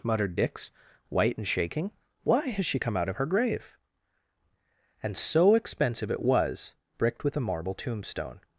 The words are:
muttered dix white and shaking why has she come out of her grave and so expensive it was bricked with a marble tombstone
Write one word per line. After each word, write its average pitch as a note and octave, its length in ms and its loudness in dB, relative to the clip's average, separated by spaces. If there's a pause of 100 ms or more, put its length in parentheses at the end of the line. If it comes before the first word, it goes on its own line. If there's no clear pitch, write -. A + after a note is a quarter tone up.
muttered G#2+ 340 0
dix - 360 -2 (380)
white G#2 300 2
and G#2+ 100 -6
shaking A#2 440 -2 (320)
why C4+ 260 2
has G3+ 180 -2
she - 120 -2
come A2+ 200 -2
out F2 100 0
of F#2+ 80 -4
her C3+ 120 -2
grave G#3 500 -2 (1200)
and G#2 160 -4
so F#3 380 6
expensive A#2 560 0
it - 100 0
was F#2 540 0 (220)
bricked A#2 260 0
with C#3+ 140 -2
a C#3+ 40 -2
marble F#2 340 -2
tombstone F#2+ 680 -6 (180)